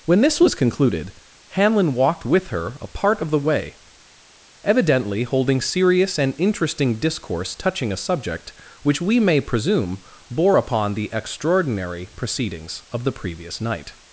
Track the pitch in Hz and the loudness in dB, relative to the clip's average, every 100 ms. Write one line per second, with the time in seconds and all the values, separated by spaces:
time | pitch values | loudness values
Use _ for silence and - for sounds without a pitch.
0 | - 185 285 - 277 - 123 - 135 87 | 4 4 4 6 4 4 0 4 2 2
1 | 90 - - - - 190 208 220 175 123 | -6 -14 -20 -20 -8 0 2 4 2 2
2 | 135 170 120 180 - 87 87 135 - - | 2 2 0 0 0 -4 -6 -8 -12 -2
3 | 202 214 151 151 143 135 76 - - - | 0 0 0 0 2 0 -2 -14 -20 -20
4 | - - _ _ - - - 233 165 131 | -20 -20 _ _ -20 -6 2 2 4 2
5 | 101 101 120 131 131 131 - 180 185 180 | 0 -4 0 0 2 0 0 2 4 4
6 | 190 - 135 135 190 208 160 - 135 113 | 2 0 -2 0 -2 0 -4 0 0 2
7 | 156 - - 85 92 - - - 117 95 | -2 -4 -6 -4 -4 -4 -4 -2 -4 -4
8 | - 175 101 82 - - - - 143 143 | -2 -4 -4 -8 -10 -20 -20 -2 -2 0
9 | 175 240 202 151 - 117 131 202 90 95 | 2 2 4 2 0 -2 0 0 -2 -6
10 | - - - 120 185 151 - 117 104 101 | -12 -20 -8 0 4 2 2 -2 0 -2
11 | 107 110 - - 156 185 160 104 90 87 | -4 -6 -8 -6 0 0 0 -2 -4 -8
12 | 90 - 120 - 113 85 80 - - 120 | -10 -8 -6 -4 -4 -6 -12 -16 -8 -4
13 | 123 - 92 82 82 - 113 87 71 - | -4 -4 -10 -10 -12 -8 -6 -6 -10 -20
14 | - | -20